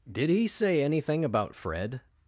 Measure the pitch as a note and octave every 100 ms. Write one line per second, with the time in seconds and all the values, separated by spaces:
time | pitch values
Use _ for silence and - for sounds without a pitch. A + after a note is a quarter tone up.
0 | - G2 D3+ G3 A3+ - G3+ E3 C#3+ D#3
1 | D3 D#3 D3+ G#2+ G2+ - F#2 D#2+ G#2 C3
2 | _ _